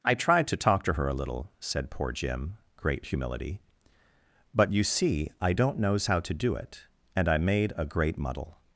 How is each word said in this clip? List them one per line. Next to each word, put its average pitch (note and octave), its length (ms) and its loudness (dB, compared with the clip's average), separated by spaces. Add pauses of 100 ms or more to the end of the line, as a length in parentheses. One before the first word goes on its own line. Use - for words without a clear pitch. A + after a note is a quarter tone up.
I B2 120 4
tried E3+ 320 2
to G2+ 100 -2
talk G2 260 4
to E2 100 0
her C#2 140 0
a C#2 60 0
little," B1+ 460 -6
said - 320 -6
poor C2 200 -4
Jim, C2 460 -4 (180)
great - 300 -4
humility. B1+ 560 -6 (920)
"But G#2 180 4
you G#2 120 4
see F2+ 560 0
I F2+ 140 2
don't B2 260 2
knows G2+ 300 0
how F#2 160 2
to - 120 -6
do F#2 220 -2
it, - 280 -12 (320)
and F2 120 2
I D#2 120 4
made G2+ 380 2
a D#2+ 80 -2
great D#2 320 0
muddle. C#2 420 -6 (160)